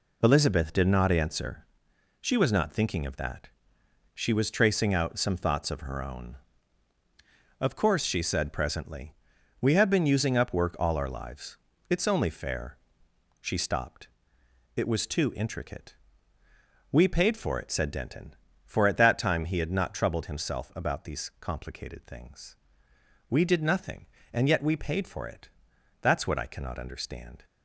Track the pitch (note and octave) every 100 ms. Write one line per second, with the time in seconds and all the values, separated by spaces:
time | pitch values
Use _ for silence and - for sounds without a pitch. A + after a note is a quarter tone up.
0 | _ _ A2+ D3 D3 F#2 D#2+ - F2+ G2
1 | F#2+ E2+ D#2 - - - _ _ _ _
2 | _ _ - B3 D3 G2+ C2+ - G#2+ F2
3 | C#2 C2 C2 - - _ _ _ _ _
4 | _ - - G#2+ G#2+ - A2 - G#2+ F#2
5 | E2 - - F2+ F2 D2+ - C#2 C2 C2+
6 | C2+ B1 A#1+ B1 _ _ _ _ _ _
7 | _ _ _ _ _ _ C3+ - G#3+ F3+
8 | - F2+ E2 E2 D2+ - D2 E2 C#2+ C#2+
9 | D2 _ _ _ _ _ C3 E3+ G3+ F#3+
10 | D3+ C#3 C#3 B2 B2 F2 F2 - E2+ D#2
11 | C2+ A#1+ A#1 B1 - - _ _ _ F3+
12 | - F#3+ F2+ - C#2+ B1+ A#1 - _ _
13 | _ _ _ _ - F2+ - C2+ B1 _
14 | - _ _ _ _ _ _ - A2 A2
15 | - - C#3 - A2 - - - - _
16 | _ _ _ _ _ _ _ _ _ C#3+
17 | F#3 E3+ F#3+ A3 - B1+ - - D2+ C#2+
18 | B1 - - - _ _ - A2+ G2+ F#2+
19 | A#2 - G#2 E2+ D#2+ F#2 D#2+ F#2+ F2+ -
20 | G2 E2 - D2+ - C2 - - E2 C#2+
21 | - D2 - _ - E2 - - C#2 -
22 | - A#1 A#1+ - - _ _ _ _ _
23 | _ _ _ C3+ F3 F3 D#3 F#3 - -
24 | - _ - - C#3 D#3 D3 D#3 - D#3+
25 | F#3 - A#1 - - _ _ _ _ _
26 | B2 C#3+ - C#2+ A1+ - C2+ A#1+ B1 C2
27 | - B1 A#1 B1 - _